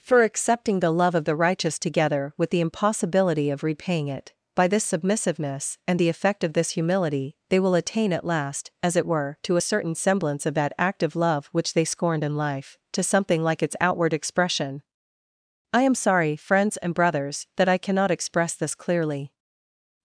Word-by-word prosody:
For 250 -2 +6
accepting 230 -1 +1
the 175 -3 +2
love 180 +2 +3
of 165 -3 0
the 160 - +1
righteous 165 -1 +1
together 150 -5 0
with 165 -2 -1
the 180 - +1
impossibility 170 -3 +1
of 140 +3 -6
repaying 155 0 -2
it, 135 -2 -9 0.2
by 180 -1 +5
this 210 +4 +2
submissiveness 175 -8 -2
and 180 0 +1
the 175 -2 +4
effect 195 +5 -1
of 170 -3 -1
this 165 0 +1
humility, 160 -5 -1
they 190 - +4
will 190 -1 +3
attain 210 +5 0
at 165 - -2
last, 145 -5 -3
as 175 -1 0
it 170 - +3
were, 150 -3 -2
to 180 - +1
a 175 - +3
certain 170 -4 -1
semblance 160 -4 0
of 155 - -2
that 145 -2 0
active 175 -3 0
love 165 -4 +1
which 165 0 -2
they 165 -1 +3
scorned 160 -1 -1
in 150 0 -3
life, 145 -2 -5 0.2
to - - 0
something 190 -2 +2
like 160 -1 0
its 155 - -2
outward 175 -2 +2
expression... 150 -3 -1 0.9
I 235 - +5
am 265 -1 +4
sorry, 175 -9 +2
friends 200 +6 +2
and 175 -1 -4
brothers, 150 -5 0
that 185 -2 +4
I 185 0 +5
cannot 195 +1 0
express 170 0 0
this 160 -3 -3
clearly. 150 -6 -3
170 Hz, 185 wpm, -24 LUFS, 150-185 Hz, 0.9 s, For